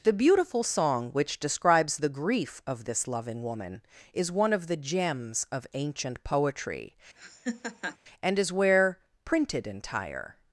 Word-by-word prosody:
The 220 - +6
beautiful 285 - +5
song 125 - +1
which 140 +2 -1
describes 160 0 +4
the 150 0 0
grief 160 - -2
of 125 -4 -6
this 120 +1 -1
loving 120 -1 -6
woman 110 -3 -8 0.3
is 180 -1 -1
one 210 +3 +4
of 185 -5 -1
the 170 -1 -2
gems 140 -7 -1
of 135 -2 -5
ancient 135 -2 -5
poetry, 145 -1 -2 1.3
and 190 +2 +1
is 195 -3 +2
where 190 -1 +5 0.2
printed 315 - 0
entire. 100 -1 -7
150 Hz, 135 wpm, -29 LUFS, 125-190 Hz, 1.3 s, The